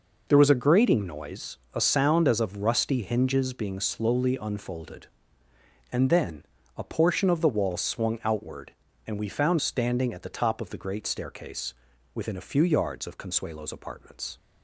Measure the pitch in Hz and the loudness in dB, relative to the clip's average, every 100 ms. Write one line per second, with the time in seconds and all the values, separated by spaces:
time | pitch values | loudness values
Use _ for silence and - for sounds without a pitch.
0 | _ _ _ 143 143 127 135 180 240 123 | _ _ _ 6 8 6 6 6 6 2
1 | 95 76 73 98 - - _ 120 - 139 | 0 -6 -8 -10 -12 -16 _ -2 0 2
2 | 139 165 156 110 107 98 104 120 - 131 | 4 4 4 2 -2 0 0 0 0 -2
3 | 98 120 131 135 131 123 104 95 - - | 0 0 2 2 -2 -4 -4 -4 -6 -2
4 | 113 123 127 127 107 101 - 82 78 - | 0 2 0 -2 -4 -6 -6 -8 -10 -14
5 | - _ _ _ _ _ _ _ _ 123 | -18 _ _ _ _ _ _ _ _ 0
6 | 131 170 107 76 - _ _ - - - | 4 4 2 -8 -16 _ _ -12 -6 2
7 | 170 - 190 170 156 107 98 107 - - | 2 4 0 2 2 2 0 -2 -6 0
8 | 113 113 110 110 - 71 69 _ _ _ | 0 0 0 -2 -4 -12 -14 _ _ _
9 | - 104 104 - 147 170 - - 120 123 | -8 -4 -4 0 2 2 0 -2 0 0
10 | 127 - 113 - 117 - 110 101 98 104 | -2 -4 -10 -2 -2 -2 -6 -6 -6 -6
11 | - - 78 - 71 - - - _ _ | -6 -6 -8 -10 -12 -10 -10 -14 _ _
12 | _ 117 104 95 - 139 170 135 80 64 | _ -6 -4 -6 -2 2 4 2 0 -6
13 | - - 95 - 85 78 76 - - 67 | -10 -10 -6 -6 -6 -8 -10 -10 -10 -12
14 | - - - - _ _ | -16 -14 -12 -14 _ _